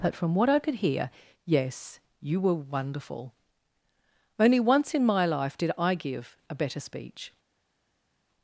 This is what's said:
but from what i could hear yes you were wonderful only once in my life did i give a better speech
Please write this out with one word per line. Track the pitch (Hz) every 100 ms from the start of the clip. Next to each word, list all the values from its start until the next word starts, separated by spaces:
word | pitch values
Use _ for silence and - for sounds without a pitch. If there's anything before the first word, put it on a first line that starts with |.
but | 180
from | - 170
what | 175 247
i | 294
could | 302
hear | 240 165 135 120 - - _
yes | - 151 131 - - - _ _
you | 143 185
were | 190
wonderful | 170 139 139 135 139 - 123 127 _ _ _ _ _ _ _ _ _ _ -
only | 226 254
once | 226 277 285
in | 302
my | 240 196 175
life | 147 135 -
did | 160 -
i | 175
give | 180 139 127 117 _ _
a |
better | 131 139 147
speech | - - 120 - - _ _ _ _ _ _ _ _ _ _ _